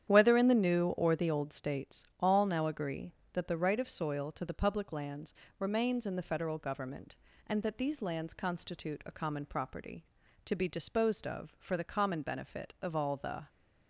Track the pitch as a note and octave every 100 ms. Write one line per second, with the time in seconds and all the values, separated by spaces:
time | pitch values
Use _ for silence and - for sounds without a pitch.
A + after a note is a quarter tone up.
0 | - G3+ G#3+ A#3+ B3 A#3+ F3+ F3 F3 -
1 | E3 D#3+ E3+ D3+ D3 - D3 C#3 - -
2 | - _ F#3 G3 G3+ E3 D#3 D#3 D3 C#3
3 | F3 - _ F3+ F3 E3 F3+ G#3+ B3+ -
4 | D#3 C#3+ C#3+ - E3+ - G3+ G3+ G3+ D3+
5 | C#3+ C#3+ D#3 - - _ G3 G#3+ B3 B3
6 | G#3+ F#3 - D#3+ E3 D#3 C#3 C3+ C3 C#3
7 | - - _ - - G#3+ G#3+ - C4 D4+
8 | F#3+ E3 D#3+ - F#3 F3 - E3+ D#3+ D3
9 | - - D#3 D3 C#3+ D#3 C3 - - -
10 | _ _ _ _ - F3+ F#3 E3 - A3+
11 | A3+ G3+ - A#2+ D#3 _ - F3 E3+ -
12 | G3+ E3 C3+ C3 B2+ - - - F3+ D#3
13 | C#3+ C#3 B2 - D3 _ _ _